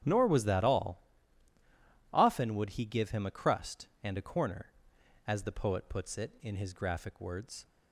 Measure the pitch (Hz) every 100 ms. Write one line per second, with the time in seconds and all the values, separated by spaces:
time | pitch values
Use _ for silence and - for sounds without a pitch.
0 | 139 214 247 143 104 95 113 123 - 87
1 | _ _ _ _ _ _ _ _ _ _
2 | _ - 226 - 117 104 104 110 110 113
3 | 107 110 98 - 160 110 - - - _
4 | 104 98 - 175 131 90 - _ - _
5 | _ _ - 107 98 - 107 92 - 101
6 | - - 107 - 113 98 98 92 95 85
7 | 107 - 92 90 110 - - _ _